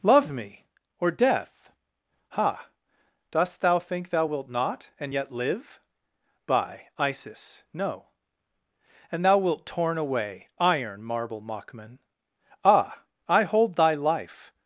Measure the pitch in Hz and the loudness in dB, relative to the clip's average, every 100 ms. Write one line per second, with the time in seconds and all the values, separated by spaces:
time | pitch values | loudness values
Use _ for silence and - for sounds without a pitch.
0 | 190 277 185 135 101 - _ _ _ _ | 8 6 4 -8 -10 -16 _ _ _ _
1 | 175 156 254 135 - _ _ _ _ _ | -2 2 2 2 -4 _ _ _ _ _
2 | _ _ _ - 185 95 - _ _ _ | _ _ _ -2 -2 -2 -16 _ _ _
3 | _ _ _ 156 180 - 180 175 - 180 | _ _ _ -2 -2 0 2 2 -2 -8
4 | 180 165 160 147 131 123 135 254 - _ | -4 -2 -2 -4 -4 -2 -2 -4 -16 _
5 | 143 135 135 123 123 208 - - _ _ | -6 -4 -6 -4 -4 -4 -8 -20 _ _
6 | _ _ _ _ - 127 90 104 - - | _ _ _ _ 0 0 0 -12 -20 -4
7 | 143 135 - 110 - - _ 156 190 95 | -4 -4 -14 -16 -16 -18 _ -6 -6 -6
8 | _ _ _ _ _ _ _ _ _ _ | _ _ _ _ _ _ _ _ _ _
9 | _ 170 185 202 185 151 - - 165 165 | _ 0 4 4 2 -2 -6 -2 -2 -2
10 | 147 127 104 95 - _ 175 160 113 98 | -2 -2 -4 -10 -20 _ 0 0 -4 -10
11 | 113 117 117 110 110 107 - 113 110 123 | -6 -6 -4 -8 -8 -10 -12 -18 -18 -20
12 | _ _ _ _ _ _ 190 196 - - | _ _ _ _ _ _ 4 6 2 -10
13 | _ _ - 185 202 214 226 175 160 151 | _ _ 0 2 4 2 2 4 2 2
14 | 147 160 87 - - _ | 0 -2 -6 -18 -20 _